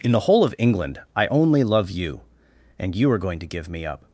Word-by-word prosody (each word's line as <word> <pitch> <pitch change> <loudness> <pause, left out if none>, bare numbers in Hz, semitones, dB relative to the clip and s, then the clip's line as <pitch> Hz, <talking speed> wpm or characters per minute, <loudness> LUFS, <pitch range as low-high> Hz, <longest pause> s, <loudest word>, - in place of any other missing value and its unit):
In 120 - +2
the 115 - +3
whole 210 - +5
of - - 0
England 100 - 0 0.2
I - - +2
only 150 +1 +3
love 110 -5 +1
you, 85 -6 -7 0.6
and 90 0 -6
you 135 +4 +3
are 115 - +2
going 90 -3 -6
to 85 - -11
give 85 0 -10
me 85 -1 -9
up." - - -10
100 Hz, 245 wpm, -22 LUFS, 85-120 Hz, 0.6 s, whole